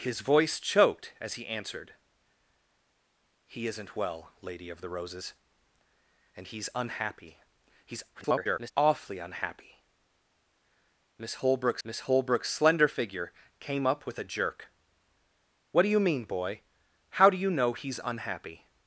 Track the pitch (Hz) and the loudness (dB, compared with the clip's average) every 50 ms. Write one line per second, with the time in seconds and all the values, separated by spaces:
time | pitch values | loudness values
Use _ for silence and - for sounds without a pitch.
0 | - 131 113 - - 131 143 151 160 156 - - - - - 202 202 127 80 - | -4 -4 -6 -4 2 4 6 6 6 4 -2 -4 -4 2 6 6 6 6 4 -2
1 | - - - - - 107 - 123 117 - 113 107 98 - - 82 - - - _ | -12 -18 -14 -12 -10 -10 -8 -10 -8 -8 -8 -8 -8 -8 -10 -10 -12 -14 -20 _
2 | _ _ _ _ _ _ _ _ _ _ _ _ _ _ _ _ _ _ _ _ | _ _ _ _ _ _ _ _ _ _ _ _ _ _ _ _ _ _ _ _
3 | _ _ _ _ _ _ _ _ _ _ - 117 113 113 104 107 101 - - 107 | _ _ _ _ _ _ _ _ _ _ -8 -6 -4 -4 -4 -6 -10 -8 -4 -2
4 | 101 90 82 82 80 - _ _ - 92 90 87 87 87 85 85 92 87 87 87 | -2 -2 -4 -8 -12 -18 _ _ -12 -12 -10 -10 -10 -12 -12 -10 -8 -8 -6 -6
5 | 87 87 87 90 - - - _ _ _ _ _ _ _ _ _ _ _ _ _ | -6 -6 -8 -10 -12 -12 -14 _ _ _ _ _ _ _ _ _ _ _ _ _
6 | _ _ _ _ _ _ _ - 98 - - 110 104 - - 123 123 120 - - | _ _ _ _ _ _ _ -16 -16 -12 -10 -8 -8 -6 -4 -4 -4 -4 -4 -6
7 | 110 107 - - - 80 - _ _ _ _ _ _ _ _ _ _ - 120 - | -6 -6 -6 -10 -20 -20 -20 _ _ _ _ _ _ _ _ _ _ -10 -10 -10
8 | - _ _ - - - 123 - - 104 95 - 120 113 _ - 147 151 151 - | -10 _ _ -8 0 0 0 0 2 0 -2 -2 -4 -4 _ 2 4 4 2 2
9 | - - 101 90 85 90 90 - 95 87 82 - - - - _ _ _ _ _ | -4 -10 -10 -10 -8 -10 -6 -6 -6 -6 -6 -12 -20 -20 -20 _ _ _ _ _
10 | _ _ _ _ _ _ _ _ _ _ _ _ _ _ _ _ _ _ _ _ | _ _ _ _ _ _ _ _ _ _ _ _ _ _ _ _ _ _ _ _
11 | _ _ _ - 113 113 - - - 131 135 127 127 123 113 - - 113 110 - | _ _ _ -12 -10 -10 -8 0 2 2 2 4 2 0 0 0 -8 -8 -8 -8
12 | - - 131 131 127 120 127 110 - - - - 151 156 165 160 151 139 - - | 0 2 2 2 4 2 0 0 0 -4 0 4 6 6 6 6 2 2 2 -2
13 | 120 101 95 90 87 - _ - - _ _ _ - - 139 139 135 131 147 147 | -4 -2 -4 -6 -8 -8 _ -20 -20 _ _ _ -8 -4 -2 2 2 2 2 0
14 | - 131 - - 101 95 - 110 98 85 - - - - _ _ _ _ _ _ | -4 -8 -8 -8 -8 -8 -2 -2 -2 -2 -2 -8 -20 -20 _ _ _ _ _ _
15 | _ _ _ _ _ _ _ _ _ _ _ _ _ _ - 160 190 208 214 214 | _ _ _ _ _ _ _ _ _ _ _ _ _ _ 2 4 4 6 4 4
16 | 202 180 156 127 113 - 98 90 90 92 107 - _ _ _ _ _ _ _ _ | 4 2 0 -2 -4 -4 -4 -2 -2 -4 -6 -8 _ _ _ _ _ _ _ _
17 | _ _ - - 190 202 185 180 190 196 180 143 127 123 117 - - 135 123 - | _ _ 4 8 8 8 8 4 0 0 2 4 2 2 0 -2 -6 -8 -8 -4
18 | - 120 117 117 - 113 92 85 - 82 82 - _ _ _ _ _ | -4 -6 -6 -4 -6 -6 -6 -6 -8 -12 -14 -14 _ _ _ _ _